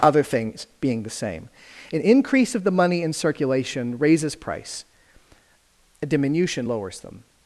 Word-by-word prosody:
Other 150 Hz, -1 st, +7 dB
things 110 Hz, -5 st, -4 dB
being 120 Hz, -5 st, -2 dB
the 110 Hz, -, -10 dB
same, 105 Hz, -7 st, -8 dB, 0.4 s
an 160 Hz, -, -1 dB
increase 250 Hz, +2 st, +5 dB
of 205 Hz, -, -3 dB
the 205 Hz, -, +2 dB
money 175 Hz, -2 st, +3 dB
in 160 Hz, -1 st, -2 dB
circulation 130 Hz, -5 st, -2 dB
raises 155 Hz, 0 st, +3 dB
price; 160 Hz, -, -9 dB, 1.2 s
a 150 Hz, -, -5 dB
diminution 145 Hz, -2 st, 0 dB
lowers 105 Hz, -6 st, -6 dB
them. -, -, -19 dB
150 Hz, 145 wpm, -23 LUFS, 125-170 Hz, 1.2 s, Other